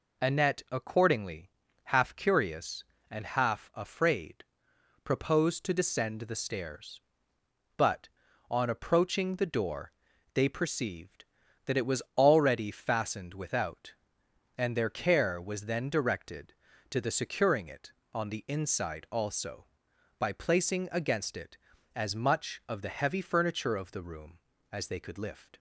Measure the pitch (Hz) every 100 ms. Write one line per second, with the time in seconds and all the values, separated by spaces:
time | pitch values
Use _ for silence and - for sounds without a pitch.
0 | _ _ 131 143 143 - - 131 - 180
1 | 185 123 98 78 85 _ _ _ - 131
2 | 127 - - 185 95 78 - - - _
3 | _ 110 - - 123 107 - - 101 -
4 | 165 117 78 - - _ _ _ _ _
5 | - 135 - 156 156 - - 175 175 -
6 | 110 110 113 113 - 104 82 76 - -
7 | _ _ _ _ _ _ _ - 131 -
8 | - _ _ _ _ 120 120 113 - 170
9 | 180 - 185 185 185 123 90 71 - _
10 | _ _ _ - 135 - 170 - 113 85
11 | 90 _ - _ _ _ - 135 123 127
12 | - - 139 160 143 117 107 - - 117
13 | 110 104 87 92 90 123 92 - - -
14 | _ _ _ _ _ - 123 117 113 -
15 | 175 165 104 87 92 104 104 113 135 156
16 | 120 98 - 78 73 _ _ - _ 127
17 | 110 - 113 - 196 127 80 67 - _
18 | _ 117 104 110 - 147 147 - 85 78
19 | - 117 107 - 80 62 - _ _ _
20 | _ _ 107 95 - 175 - 185 185 175
21 | 143 110 - - 82 - _ _ _ 120
22 | 107 107 127 160 - - - 107 98 -
23 | 143 190 175 175 170 - 131 104 92 101
24 | 87 80 78 85 _ _ _ 101 - 92
25 | - 98 104 - - -